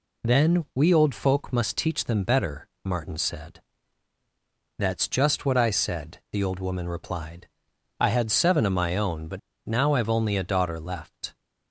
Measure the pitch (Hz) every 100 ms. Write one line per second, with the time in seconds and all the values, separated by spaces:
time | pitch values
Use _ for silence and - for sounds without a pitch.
0 | _ _ 113 127 160 175 151 127 160 170
1 | 151 - 139 139 - 120 113 - 160 156
2 | - 110 92 131 90 73 - _ 95 87
3 | 80 80 - 80 73 - _ _ _ _
4 | _ _ _ _ _ _ _ - 98 92
5 | - - 147 - 139 127 117 - - 85
6 | 78 - _ 104 95 92 92 92 87 85
7 | - 87 78 85 - _ _ _ _ _
8 | 117 120 113 - 170 165 104 92 87 92
9 | 101 80 80 95 _ _ - 113 143 139
10 | 110 113 110 101 92 95 90 82 82 90
11 | 80 _ - _ _ _ _